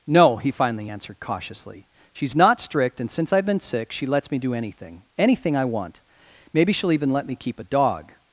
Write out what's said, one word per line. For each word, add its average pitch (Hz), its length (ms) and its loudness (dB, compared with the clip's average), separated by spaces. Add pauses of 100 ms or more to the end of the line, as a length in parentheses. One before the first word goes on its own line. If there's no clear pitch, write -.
"No," 151 300 6
he 135 120 -2
finally 117 400 -2
answered 104 320 -14
cautiously, 95 680 -10 (240)
"she's 135 220 -6
not 196 260 6
strict, 131 400 -2
and 117 100 -4
since 165 220 -2
I've 196 120 2
been 202 140 0
sick - 320 -6
she - 140 -6
lets 139 260 -2
me 139 80 -2
do 127 140 -2
anything 95 500 -8 (140)
anything 185 400 2
I 131 80 2
want. 110 340 -4 (540)
Maybe 170 180 4
she'll 185 220 0
even 147 180 0
let 139 160 -2
me 135 80 -6
keep - 240 -8
a 107 60 -12
dog." 104 480 -2 (200)